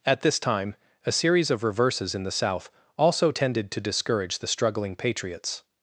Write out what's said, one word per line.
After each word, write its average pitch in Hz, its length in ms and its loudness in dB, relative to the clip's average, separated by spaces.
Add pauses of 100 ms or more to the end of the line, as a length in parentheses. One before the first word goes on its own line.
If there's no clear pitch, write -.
At 135 160 4
this 156 180 2
time 101 360 0 (300)
a 123 60 0
series 170 400 2
of 113 120 0
reverses 110 520 2
in 95 80 -4
the 95 80 -4
south 95 380 -2 (280)
also 165 340 4
tended 120 420 0
to - 100 -6
discourage 101 580 -2
the - 80 -8
struggling 104 500 -2
patriots. - 640 -6 (200)